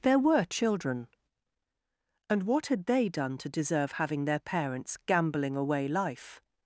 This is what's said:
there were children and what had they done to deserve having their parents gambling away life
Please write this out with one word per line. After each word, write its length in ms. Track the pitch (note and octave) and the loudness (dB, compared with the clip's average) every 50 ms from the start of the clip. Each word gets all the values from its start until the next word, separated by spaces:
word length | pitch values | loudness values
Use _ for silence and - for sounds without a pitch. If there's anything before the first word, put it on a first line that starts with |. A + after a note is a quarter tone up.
there 180 | - C4 C4+ C#4 | 4 4 4 6
were 260 | C4 D#4 D#4+ C4 F3 | 6 6 4 4 2
children 640 | - - - A#3 A3+ G#3 F3+ - C#3 B2+ B2 A#2 _ _ _ _ _ _ _ _ _ _ _ _ _ _ _ _ _ _ _ _ _ _ _ _ | 0 -2 0 0 0 0 0 0 -2 -4 -4 -6 _ _ _ _ _ _ _ _ _ _ _ _ _ _ _ _ _ _ _ _ _ _ _ _
and 160 | - G#3+ G#3 F#3 | 0 0 0 2
what 240 | G#3 B3+ D4+ - | 2 0 0 2
had 180 | - C4+ G3 F3 | 0 -2 -2 0
they 220 | - A#3+ C4 A#3+ G3 | 0 2 2 2 0
done 280 | F3 D#3 C#3 C3 C3+ C3 | -2 -2 -4 -4 -4 -6
to 100 | - D3 | -8 -6
deserve 500 | C#3 D#3+ D3+ - E3 D3 C#3+ C#3 - - | -4 -4 -2 0 0 0 0 -2 -2 -4
having 260 | D#3+ D3 D#3 C#3+ C#3+ | -2 -2 -2 -2 0
their 140 | D3 D3+ D3 | 0 -2 -2
parents 580 | _ - - F3 D3 C3+ B2+ B2+ - - - - _ | _ -4 -4 -2 -2 -2 -4 -6 -8 -10 -12 -10 _
gambling 500 | - F#3+ F3 E3 D#3+ D3 D3 C#3 C3+ C3+ | 2 2 2 2 2 0 0 -2 -2 -2
away 320 | C#3 C#3 C#3 D3+ C#3+ C#3 | -2 0 0 0 -2 0
life 540 | C#3 D3+ F#3+ G3 D#3+ B2 - - - - - _ _ _ _ _ | -2 -2 -2 -2 -2 -6 -8 -16 -20 -20 -20 _ _ _ _ _